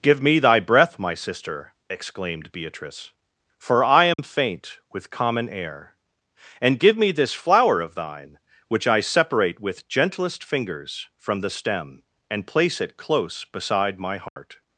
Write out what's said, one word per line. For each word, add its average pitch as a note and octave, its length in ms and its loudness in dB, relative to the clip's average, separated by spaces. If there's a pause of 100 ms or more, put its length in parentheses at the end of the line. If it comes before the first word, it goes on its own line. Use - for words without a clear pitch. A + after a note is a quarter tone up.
"Give C#3+ 180 4
me D3+ 180 4
thy A#2 200 6
breath, B2 380 4
my F2+ 160 -4
sister," D#2+ 600 -10 (140)
exclaimed F2 640 -10
Beatrice; D#2 600 -14 (480)
"for B2+ 240 2
I C#3+ 220 6
am E3 180 0
faint - 560 -4 (140)
with - 180 -10
common A#2 380 -2
air. E2 480 -12 (640)
And B2+ 180 2
give A3 180 6
me G#3 140 2
this C#3+ 220 0
flower F3+ 480 2
of E2 140 -6
thine, D2 440 -12 (300)
which A2+ 180 0
I A2 140 4
separate G#2 580 0
with G2 300 -8
gentlest F3+ 560 -2
fingers F2+ 640 -8 (100)
from G2+ 220 -4
the F#2+ 100 -4
stem D#2 520 -6 (280)
and G#2+ 160 -6
place E3 340 -2
it - 160 -6
close A#2 480 -4
beside G2 540 -4
my F#2+ 200 -6
heart." - 400 -18 (180)